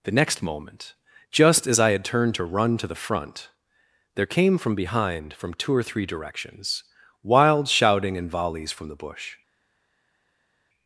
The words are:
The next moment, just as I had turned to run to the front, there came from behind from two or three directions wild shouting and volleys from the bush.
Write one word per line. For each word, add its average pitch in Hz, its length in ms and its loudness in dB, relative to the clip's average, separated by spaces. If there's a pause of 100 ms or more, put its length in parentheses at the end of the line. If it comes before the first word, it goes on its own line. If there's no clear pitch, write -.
The - 80 -6
next 143 300 2
moment, 76 540 -10 (340)
just 156 380 6
as 117 120 4
I 110 120 4
had 98 120 0
turned 117 320 -2
to 92 80 -4
run 107 360 0
to 107 80 -6
the 82 80 -8
front, - 540 -8 (680)
there 101 100 0
came 185 320 2
from 117 160 -2
behind 90 600 -4
from 90 180 -10
two 139 220 -4
or 123 80 2
three 107 240 -4
directions - 800 -10 (380)
wild 143 460 4
shouting 101 480 4
and 87 140 -6
volleys 82 420 -4
from 78 160 -14
the 73 80 -14
bush. - 400 -14 (1500)